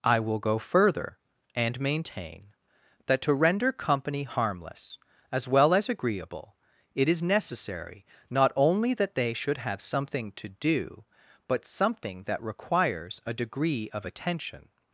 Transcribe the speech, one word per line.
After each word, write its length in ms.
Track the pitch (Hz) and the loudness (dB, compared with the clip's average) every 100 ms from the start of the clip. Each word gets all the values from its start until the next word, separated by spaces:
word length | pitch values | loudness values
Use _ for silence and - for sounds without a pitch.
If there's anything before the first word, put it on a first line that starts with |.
I 160 | 117 117 | 4 4
will 200 | 110 110 | 2 0
go 180 | 110 110 | 2 0
further, 600 | - 180 202 - - - _ _ _ | 2 4 4 2 -8 -12 _ _ _
and 240 | - 117 120 | -4 -4 -2
maintain, 720 | 139 151 160 - 82 85 101 _ _ _ _ _ | -2 -2 -4 -8 -10 -14 -20 _ _ _ _ _
that 160 | - 131 | 0 2
to 120 | - | 2
render 380 | 139 160 196 240 | 4 4 4 0
company 520 | - - 139 147 143 | -2 0 0 0 -6
harmless, 720 | 135 - 110 90 80 - - - _ _ _ | -4 -2 -2 -2 -10 -6 -6 -6 _ _ _
as 160 | 131 127 | -4 4
well 260 | 135 151 | 6 6
as 160 | 185 220 | 6 2
agreeable, 680 | 226 123 98 82 80 - _ _ _ _ | -2 -2 -2 -6 -10 -12 _ _ _ _
it 120 | - 139 | 0 2
is 140 | 170 | 2
necessary, 840 | 170 208 - - - 90 85 98 _ - _ | 2 2 0 -2 -4 -6 -10 -14 _ -20 _
not 220 | 127 135 | 2 2
only 380 | - 147 196 233 | 6 4 4 0
that 200 | 254 196 | 0 0
they 180 | - 120 | 0 -2
should 260 | 113 - 147 | -2 -4 -4
have 220 | 110 98 | -4 -2
something 500 | - 139 139 135 110 | 0 0 -2 -6 -6
to 160 | - 104 | -10 -14
do, 540 | 98 151 151 85 - - _ _ _ - | -4 0 0 -2 -10 -20 _ _ _ -4
but 180 | 127 - | -4 -2
something 580 | - 208 233 104 92 | 0 0 0 -8 -8
that 180 | 95 104 | -6 -4
requires 800 | 113 107 - 170 165 87 85 - - | -4 -10 -2 2 2 -2 -8 -8 -8
a 80 | |
degree 560 | 113 117 135 165 127 107 | -6 -6 -2 -2 -2 -4
of 140 | 107 - | -6 -8
attention. 640 | - 175 170 - 73 - _ _ | -6 -6 -4 -8 -14 -20 _ _